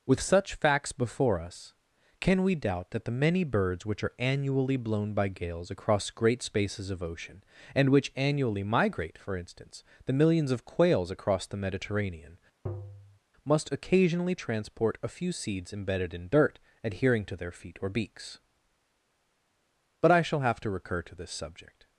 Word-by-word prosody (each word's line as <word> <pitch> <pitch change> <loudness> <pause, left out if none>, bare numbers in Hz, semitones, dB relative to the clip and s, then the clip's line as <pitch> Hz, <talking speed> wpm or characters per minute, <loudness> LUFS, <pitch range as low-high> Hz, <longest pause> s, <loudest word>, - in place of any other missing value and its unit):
With 130 0 +5
such 195 +1 +3
facts 145 -2 +3
before 125 - 0
us, 85 +2 -14 0.4
can 185 +1 +4
we 190 0 +3
doubt 90 - -4
that 115 -1 -6
the 120 +1 -4
many 165 +6 +4
birds 95 - -1
which 105 -2 -4
are - - -3
annually 135 +1 +1
blown 110 -4 -2
by 100 -1 +1
gales 85 -2 -8
across 100 0 0
great 115 +1 +2
spaces 100 -2 -2
of 95 -2 -6
ocean, 85 +3 -10 0.3
and 135 0 +5
which 140 0 +5
annually 135 -7 0
migrate, 120 - +1
for 100 -2 -6
instance, 90 0 -15 0.2
the 130 - -1
millions 155 +1 +5
of 125 -2 -2
quails 165 - +3
across 95 -1 -1
the - - -9
Mediterranean, 95 -4 -5 1.1
must 150 +1 +2
occasionally 180 +4 +3
transport 110 - -3
a 115 - -5
few 180 +7 -5
seeds 100 - -6
embedded 95 -3 -3
in 85 +1 -11
dirt - - +4 0.2
adhering 125 -5 +2
to 95 - -9
their 85 0 -8
feet 90 0 -17
or 95 - -3
beaks? 105 0 -6 1.6
But 160 - +8
I 175 -1 +8
shall 160 -2 -1
have 120 -3 +1
to 110 - -4
recur 95 -3 -4
to - - -19
this - - -13
subject. - - -11
115 Hz, 165 wpm, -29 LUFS, 95-140 Hz, 1.6 s, But